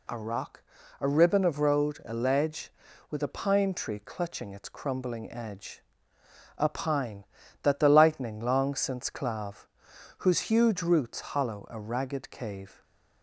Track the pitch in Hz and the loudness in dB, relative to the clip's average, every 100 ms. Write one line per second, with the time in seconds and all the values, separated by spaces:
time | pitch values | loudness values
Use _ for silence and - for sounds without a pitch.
0 | - 117 110 120 143 - _ - - - | -8 -8 -4 -4 -6 -14 _ -20 -20 -4
1 | 139 147 170 202 185 143 147 147 147 147 | 0 4 6 6 2 2 2 4 0 -4
2 | - 117 123 139 156 - - _ - - | -6 -2 2 2 0 -6 -16 _ -20 -20
3 | _ 147 139 - 202 202 196 175 - 104 | _ -6 -4 -4 0 2 2 -2 -6 -8
4 | - - 170 - 101 98 - - 143 131 | -8 -6 -6 -6 -10 -10 -14 -8 -4 -4
5 | 123 117 110 120 113 101 - - _ _ | -4 -6 -8 -8 -8 -10 -14 -18 _ _
6 | _ _ _ - - - 151 - 165 147 | _ _ _ -20 -20 -2 -2 0 -2 -2
7 | 123 101 - _ - _ 143 139 147 147 | -2 -8 -16 _ -20 _ 0 4 8 8
8 | 160 - 120 107 117 131 139 139 - 127 | 8 4 -6 -4 0 2 0 -2 -4 -6
9 | - - 131 110 104 - - _ - - | -8 -6 -4 -4 -8 -10 -20 _ -20 -20
10 | - - 185 175 - 226 233 190 170 170 | -20 -2 0 0 2 4 4 2 2 2
11 | 117 - - 143 127 104 - 113 107 123 | 2 -8 -6 -2 -2 -4 -10 -10 -4 -4
12 | 131 135 - - 117 98 98 - _ _ | -2 -6 -8 -8 -8 -8 -12 -18 _ _
13 | _ _ | _ _